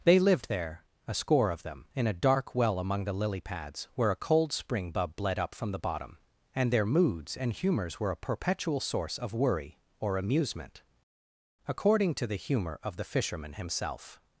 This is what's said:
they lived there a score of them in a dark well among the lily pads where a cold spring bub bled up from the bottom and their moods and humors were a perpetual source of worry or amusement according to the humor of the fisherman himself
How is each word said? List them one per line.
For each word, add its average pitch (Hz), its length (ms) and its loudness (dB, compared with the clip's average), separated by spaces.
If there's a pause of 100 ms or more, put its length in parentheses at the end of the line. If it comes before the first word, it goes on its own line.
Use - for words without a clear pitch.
they 180 140 8
lived 185 320 4
there 82 340 -2 (240)
a 110 60 -4
score 120 380 2
of 82 100 -4
them - 320 -10
in 123 140 0
a 107 60 0
dark 131 420 0
well 113 240 2
among 98 240 -2
the 95 180 -2
lily 101 200 -2
pads 76 520 -8
where 113 160 2
a 95 60 2
cold 160 360 2
spring 92 400 -4
bub 85 240 -2
bled 95 220 -2
up 90 160 -4
from 107 180 -4
the 95 140 -6
bottom 78 320 -6 (380)
and 123 180 2
their 107 140 4
moods 110 500 2
and 123 160 -2
humors 110 460 0
were 104 100 0
a - 160 -4
perpetual 147 540 -2
source - 400 -2
of 113 160 -6
worry 92 440 0 (200)
or 98 180 0
amusement 101 640 -2 (840)
according 202 480 2
to - 100 -2
the 104 100 -2
humor 95 460 -2
of 92 160 -6
the - 60 -6
fisherman 78 500 -4
himself - 680 -6 (220)